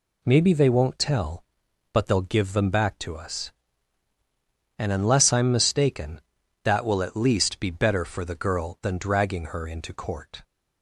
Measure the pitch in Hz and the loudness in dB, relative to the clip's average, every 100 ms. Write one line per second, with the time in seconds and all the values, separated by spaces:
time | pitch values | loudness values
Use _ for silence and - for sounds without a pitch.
0 | _ _ 120 139 180 151 139 123 131 - | _ _ 4 4 6 6 4 4 2 0
1 | - 135 80 82 _ _ _ _ _ 113 | -2 0 -2 -8 _ _ _ _ _ -2
2 | - 98 92 110 98 104 98 104 104 _ | 2 0 2 0 0 0 2 2 0 _
3 | - 78 - - - _ _ _ _ _ | -12 -10 -10 -10 -10 _ _ _ _ _
4 | _ _ _ _ _ _ _ - 107 98 | _ _ _ _ _ _ _ -6 -2 0
5 | 104 135 - 123 123 123 - - 139 - | 2 4 4 4 2 2 0 0 -2 -2
6 | 76 80 _ _ _ _ 110 104 117 98 | -12 -12 _ _ _ _ -2 0 0 0
7 | 90 110 127 104 - - 98 85 113 98 | 0 0 0 2 -2 -4 -6 0 0 0
8 | 82 - 87 85 101 90 82 - 104 92 | -4 -8 -8 -4 -2 -2 -4 -6 -6 -4
9 | 98 98 101 92 80 85 80 82 - - | 0 0 0 -4 -6 -8 -8 -10 -10 -10
10 | - 80 - - - _ _ _ | -8 -8 -12 -20 -20 _ _ _